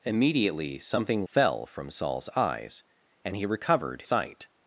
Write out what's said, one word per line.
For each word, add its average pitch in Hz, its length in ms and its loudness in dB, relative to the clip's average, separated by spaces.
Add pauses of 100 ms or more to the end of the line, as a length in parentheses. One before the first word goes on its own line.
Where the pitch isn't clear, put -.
Immediately 104 760 2
something 110 480 0
fell 67 400 2
from 69 240 -8
Saul's 67 440 -2
eyes, 62 480 -2 (400)
and 95 140 -4
he 101 80 -2
recovered 101 580 0
sight. - 460 -2 (180)